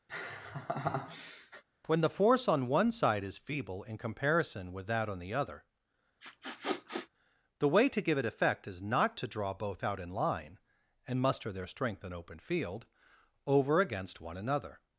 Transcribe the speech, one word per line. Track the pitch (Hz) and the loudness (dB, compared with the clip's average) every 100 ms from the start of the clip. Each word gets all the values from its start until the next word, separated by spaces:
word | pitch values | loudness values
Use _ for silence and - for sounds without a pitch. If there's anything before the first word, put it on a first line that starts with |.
| _ - - - - 143 - - - - - - - - - - _ _ - | _ -10 -10 -12 -10 -10 -6 -4 -2 -4 -6 -12 -14 -16 -18 -20 _ _ 0
When | 160 | 4
the | 160 | 4
force | - 202 247 - | 4 6 6 6
on | 151 123 | 2 4
one | 147 233 | 4 4
side | 220 127 104 | 4 4 4
is | 98 - | 0 -6
feeble | - 160 95 92 | -6 -6 -4 -8
in | 107 110 | -8 -6
comparison | 117 104 139 165 151 104 90 | -6 -2 2 2 2 -4 -6
with | 95 95 | -8 -2
that | 113 107 | -2 0
on | 92 | -4
the | 90 123 | -4 -4
other, | 127 73 _ _ _ _ _ _ - - - - - - - - - _ _ _ _ _ | -4 -8 _ _ _ _ _ _ -20 -14 -14 -10 -6 -6 -6 -10 -10 _ _ _ _ _
the | 143 | 4
way | 175 269 | 6 6
to | - | 2
give | 170 139 | 0 0
it | 117 | 0
effect | - 160 107 - | 2 0 0 -6
is | 90 | -8
not | 101 127 220 - | 0 2 2 0
to | 123 | -6
draw | 110 98 | -4 -4
both | 95 104 92 | -2 -6 -4
out | 110 98 | -4 -4
in | 87 | -6
line, | 98 160 92 73 98 _ _ _ _ - | -2 0 -2 -8 -20 _ _ _ _ -4
and | 127 | 2
muster | 131 - 113 | 2 2 -4
their | 92 92 | -6 -8
strength | - 123 98 | -4 -4 -4
in | 95 | -8
open | 87 85 82 | -10 -10 -16
field | - 175 98 104 - _ _ _ _ _ - | -4 -2 -2 -6 -12 _ _ _ _ _ 4
over | 139 135 160 | 4 6 4
against | 185 98 95 - | 2 -2 -6 -8
one | 82 90 | -10 -6
another. | 110 143 82 - _ | -2 -2 -4 -16 _